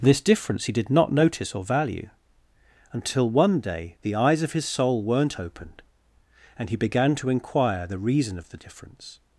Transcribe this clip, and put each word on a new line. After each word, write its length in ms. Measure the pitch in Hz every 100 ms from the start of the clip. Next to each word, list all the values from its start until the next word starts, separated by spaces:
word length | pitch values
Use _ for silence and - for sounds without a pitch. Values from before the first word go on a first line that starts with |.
This 180 | 127 139
difference 460 | - 214 - 104
he 80 | -
did 180 | 113 107
not 220 | 147 -
notice 420 | 139 160 - -
or 100 | 101
value, 460 | 92 135 143 85 - _ _ _ _ _ _ _ _
until 380 | 120 - 135 120
one 300 | 123 196 180
day 380 | 101 82 85 -
the 140 | 107 104
eyes 260 | 131 156
of 120 | 160
his 120 | 165 147
soul 380 | - 127 120
weren't 360 | 104 123 147 -
opened 420 | 85 - 80 - _ _ _ _ _ _ - -
and 100 | 107
he 60 | 104
began 400 | 110 123 135 147
to 140 | 127
inquire 580 | 127 - 147 123 92 87
the 100 | 95
reason 400 | 107 143 113 90
of 120 | -
the 80 | -
difference. 640 | - - - - - - _